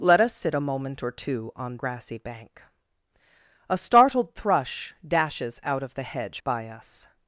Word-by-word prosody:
Let 175 -1 +8
us 225 +2 +5
sit 165 -8 -1
a - - +2
moment 135 -1 -5
or 120 - -2
two 120 -2 -5
on 125 -1 -8
grassy 120 -2 -6
bank. 115 -1 -15 1.1
A 185 - +2
startled 245 +3 +6
thrush 185 - -1
dashes 155 -8 0
out 135 -1 -2
of 130 -1 -10
the 135 - -6
hedge 125 - -7
by 115 -2 -3
us. 110 0 -6
135 Hz, 165 wpm, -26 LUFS, 120-170 Hz, 1.1 s, Let